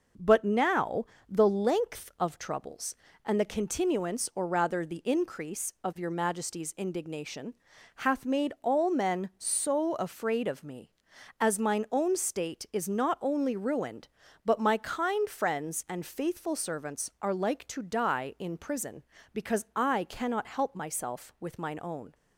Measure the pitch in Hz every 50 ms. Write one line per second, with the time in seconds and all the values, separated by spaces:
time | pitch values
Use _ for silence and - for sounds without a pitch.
0 | _ _ _ - 180 180 220 220 - 202 214 226 269 349 381 247 - - - 202
1 | 226 - - - _ - 196 190 214 202 196 196 202 233 320 427 480 - - -
2 | - - _ - 180 170 - _ - - 151 139 - - - - - - - _
3 | _ - - _ _ - 208 208 208 208 - 220 214 196 - - 370 370 302 208
4 | 180 175 185 247 - - _ 190 185 170 180 175 175 175 185 175 170 156 170 160
5 | _ 233 277 339 359 - - - 156 151 202 - - - _ _ - 185 175 180
6 | 175 170 170 175 175 175 175 175 165 - - 175 160 160 - - 196 185 170 170
7 | 156 160 156 151 147 - - 139 131 226 247 _ _ _ - - - - _ -
8 | - 262 269 254 - 247 262 285 285 285 - _ - 240 269 294 330 370 359 262
9 | 196 185 180 180 190 190 _ _ - - - - - 294 277 294 311 330 339 -
10 | 185 180 - - 226 220 226 233 240 185 135 - - 147 131 123 - _ _ _
11 | _ _ - - - - - _ 226 220 208 202 220 214 208 214 214 - 240 269
12 | 320 359 381 359 - - - 196 170 165 160 _ - _ - 202 165 190 202 214
13 | 254 311 330 - - 269 294 294 277 262 226 196 196 247 302 262 165 120 107 110
14 | - _ _ _ - - - _ _ 220 226 226 220 214 220 220 220 - - -
15 | 330 359 403 427 415 403 - - 214 180 156 143 151 160 160 - - - 180 180
16 | 165 - - - 277 330 349 - - 339 311 - - - 165 151 143 147 143 -
17 | - - _ _ - 202 196 185 196 214 294 - - - - 277 214 175 220 226
18 | 240 196 143 127 131 139 - _ 196 175 170 170 - - 294 262 - 127 - -
19 | - _ _ - - _ _ 220 190 - 240 202 - _ _ 220 247 277 269 208
20 | 175 _ - - 247 247 233 220 - - - - 277 - - 185 156 156 - -
21 | - 123 123 - - - _ _ 175 170 - - 165 151 151 - - 175 165 143
22 | 117 - - _ _ _ _